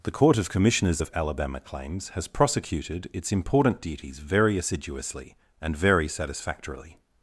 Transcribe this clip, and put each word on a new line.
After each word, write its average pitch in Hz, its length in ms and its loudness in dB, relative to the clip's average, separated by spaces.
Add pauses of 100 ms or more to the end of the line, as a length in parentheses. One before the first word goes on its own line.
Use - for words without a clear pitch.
The - 60 -4
Court 139 300 6
of 95 100 -2
Commissioners 95 540 4
of 80 160 -4
Alabama 73 480 -4
Claims 73 480 -10
has - 180 -6
prosecuted 90 880 -2
its - 180 -6
important 120 480 2
duties 69 380 -10
very 98 400 2
assiduously 71 800 -8 (260)
and 80 140 -2
very 85 320 6
satisfactorily. 76 920 -8 (240)